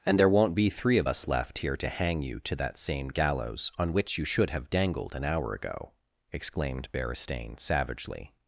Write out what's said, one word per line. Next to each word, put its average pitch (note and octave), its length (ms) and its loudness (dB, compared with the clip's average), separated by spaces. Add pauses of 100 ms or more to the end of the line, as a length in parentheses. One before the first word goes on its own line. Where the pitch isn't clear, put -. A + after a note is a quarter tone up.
"And G2 140 4
there G2 100 8
won't G2+ 260 4
be G#2 140 6
three A#2+ 280 2
of C#2+ 120 4
us - 200 2
left B1+ 320 -2
here C#2 180 -2
to D2+ 120 -4
hang E2+ 340 0
you B1 180 -6
to - 140 -4
that C2 220 -4
same C2+ 320 0
gallows C2 680 -2
on E2+ 160 0
which - 240 0
you D#2 80 -2
should F2+ 260 2
have D2 200 -6
dangled F2+ 440 -2
an C2+ 100 -4
hour C#2+ 280 -2
ago," G1+ 400 -8 (380)
exclaimed C2+ 640 -2
Beresteyn A#1+ 640 -4
savagely. A#1+ 760 -2 (140)